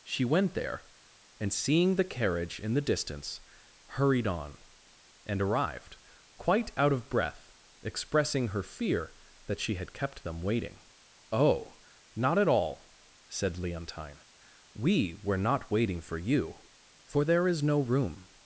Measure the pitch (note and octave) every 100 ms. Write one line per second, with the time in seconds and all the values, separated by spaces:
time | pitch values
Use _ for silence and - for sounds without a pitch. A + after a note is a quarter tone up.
0 | - - A#2+ E3 G3 - C2+ - - -
1 | - - - - G2+ - - D#3+ F3+ F#3
2 | F#3 A#2+ G#2+ E2+ F2 - A2 B2+ C#3 F#2
3 | - D2 - - - - - - - -
4 | C#3 B2+ G#2 E2+ D2 - - - - -
5 | - - - G2 G2 A#2+ G#2 B1 - -
6 | - - - - - G3 - - C#3+ C3+
7 | - A#2+ D#2+ - - - - - G#2+ -
8 | - D3+ C#3+ C#3 A#2 G2+ F2+ - A#3 G2+
9 | D#2+ - - - - G2+ - F#2 F#2 -
10 | C#3 - E2 E2 F2+ A#2 E2+ - - -
11 | - - - A2 C#3+ E2 - - - -
12 | - G#2+ B2+ F3 F#3+ A#2 E2 - - -
13 | - - - - G2 E2+ F2 E2 E2 -
14 | D2+ C#2+ - - - - - - C3 G3+
15 | F2+ D#2+ G2 F#2+ G#2 C3+ - G#2 A2 F2
16 | - E2 F#2 C#3 E2 - - - - -
17 | - C#3+ D3 E3+ F3+ E3 D3 D3 B2 C3
18 | A#2+ G2+ F2+ -